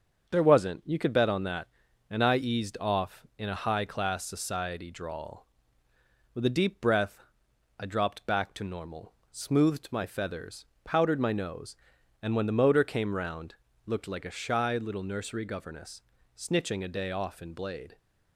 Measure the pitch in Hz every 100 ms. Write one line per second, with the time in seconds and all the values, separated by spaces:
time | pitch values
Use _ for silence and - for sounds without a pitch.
0 | _ _ _ 175 156 139 92 85 - 160
1 | 156 120 113 98 95 87 - _ _ _
2 | _ 107 120 127 123 117 104 - 104 98
3 | 92 - - - 104 95 113 107 104 -
4 | 98 92 - - - 92 90 87 87 85
5 | 85 78 - - _ _ _ _ _ _
6 | _ _ _ - 123 131 190 - 120 107
7 | 98 - _ _ _ _ _ - 101 110
8 | 104 - - 101 98 - 98 87 82 80
9 | - _ _ - - 143 156 143 - 117
10 | 98 - 98 95 95 - - _ - 160
11 | 160 147 120 104 92 92 - - _ _
12 | _ _ 107 113 107 110 139 143 139 120
13 | 104 98 87 80 82 - _ _ - 113
14 | - 92 90 - - 120 120 120 110 101
15 | 95 101 - 113 104 95 85 78 - -
16 | _ _ _ - - 170 - 101 92 98
17 | 95 92 95 - 85 82 95 82 65 -
18 | _ _ _